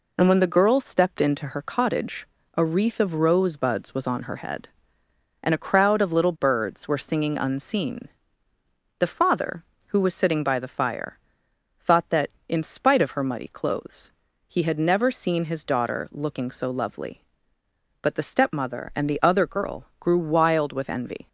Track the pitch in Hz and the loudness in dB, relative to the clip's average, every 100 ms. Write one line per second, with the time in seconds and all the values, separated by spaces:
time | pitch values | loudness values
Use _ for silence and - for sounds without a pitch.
0 | _ - 185 185 180 175 202 262 - - | _ 2 4 6 4 4 4 2 0 0
1 | 185 - 147 143 143 147 - - 247 78 | 0 2 0 0 -4 -8 -6 -2 0 -2
2 | 196 - - _ _ - 165 170 226 - | -6 -10 -16 _ _ -2 0 2 0 0
3 | 202 160 160 180 190 147 131 107 - 135 | -2 2 2 4 2 -2 -2 -2 -4 -6
4 | 131 123 - - - - - _ _ _ | -4 -4 -6 -10 -8 -10 -12 _ _ _
5 | _ _ _ _ - 160 - 190 202 208 | _ _ _ _ -4 -4 2 4 4 2
6 | 190 165 175 165 139 120 104 - - 143 | 2 2 2 2 2 2 -2 -6 -4 -4
7 | - 156 151 147 135 135 - 208 139 - | -2 -2 -2 -2 -2 -4 -4 -4 -4 -8
8 | - _ _ _ _ _ _ _ _ _ | -14 _ _ _ _ _ _ _ _ _
9 | 175 - 370 214 - 170 _ _ _ 202 | -2 2 2 2 -2 -6 _ _ _ 0
10 | 185 - 180 156 139 131 123 - 123 - | 0 2 0 2 0 -2 -4 -4 -4 -4
11 | 50 - _ _ _ _ _ _ - 170 | -10 -14 _ _ _ _ _ _ 4 4
12 | - 160 143 _ - 165 - - 262 277 | 4 -2 -2 _ -4 -4 -4 0 2 4
13 | 147 - 135 123 - - 120 - - - | 2 0 -4 -4 -10 -4 -2 -2 -6 -20
14 | - _ _ _ _ 180 160 156 160 196 | -20 _ _ _ _ -2 0 0 2 2
15 | 247 - - 170 160 165 - 131 120 117 | 0 -2 -2 -2 -2 -6 -2 0 0 -4
16 | - - 151 143 123 - 127 127 107 - | -8 -6 -6 -4 -8 -6 -6 -4 -6 -6
17 | 67 - _ _ _ _ _ _ _ _ | -12 -12 _ _ _ _ _ _ _ _
18 | 147 - 147 - - 147 127 120 - - | -4 -4 -4 0 0 0 -4 -6 -8 -4
19 | 147 147 170 185 165 202 - - - _ | -2 2 2 4 0 -2 -6 -8 -14 _
20 | 180 175 160 165 160 160 147 135 135 120 | 0 0 2 2 4 2 0 -4 -4 -6
21 | 120 - - | -6 -10 -12